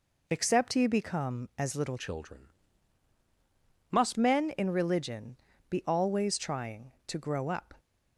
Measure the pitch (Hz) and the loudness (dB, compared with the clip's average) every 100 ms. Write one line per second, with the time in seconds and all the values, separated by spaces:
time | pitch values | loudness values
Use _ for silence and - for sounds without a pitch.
0 | _ _ _ 165 - 233 247 254 247 220 | _ _ _ -2 4 4 4 2 4 2
1 | - 175 131 123 123 - 139 139 139 127 | 0 -2 -2 -4 -6 -4 -4 -2 -4 -4
2 | - 82 78 69 - _ _ _ _ _ | -6 -8 -10 -20 -20 _ _ _ _ _
3 | _ _ _ _ _ _ _ _ _ 208 | _ _ _ _ _ _ _ _ _ 2
4 | 247 - 240 277 311 - 190 180 170 175 | 2 2 4 4 0 -2 0 2 2 0
5 | 139 113 107 127 _ _ _ 170 - 165 | -2 -10 -12 -18 _ _ _ -4 0 2
6 | 196 202 202 - - 135 117 107 127 _ | 2 2 0 -2 -4 -4 -6 -10 -16 _
7 | - 165 147 143 135 180 _ - _ _ | -10 -8 -2 -2 -2 -4 _ -20 _ _
8 | _ | _